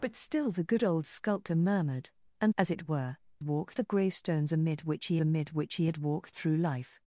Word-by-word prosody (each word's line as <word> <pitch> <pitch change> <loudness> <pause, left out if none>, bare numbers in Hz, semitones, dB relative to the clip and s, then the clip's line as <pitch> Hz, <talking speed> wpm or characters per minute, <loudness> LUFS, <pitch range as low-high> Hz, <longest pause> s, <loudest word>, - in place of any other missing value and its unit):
But 255 -4 -3
still 300 -1 +1
the 180 -4 -2
good 230 +7 +1
old 165 -7 +2
sculptor 195 -3 +1
murmured, 165 -7 +1 0.3
and 215 0 +4
as 190 -3 +5
it 170 0 -5
were, 135 -4 -3 0.3
walked 150 +1 -3
the 250 - -1
gravestones 180 -6 +1
amid 160 0 +1
which 155 +3 -1
he 170 -3 +2
amid 155 -1 +1
which 150 -1 -2
he 170 -3 +2
had 160 -1 0
walked 150 +1 -3
through 155 -1 0
life. 145 -7 -2
165 Hz, 200 wpm, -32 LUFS, 150-190 Hz, 0.3 s, as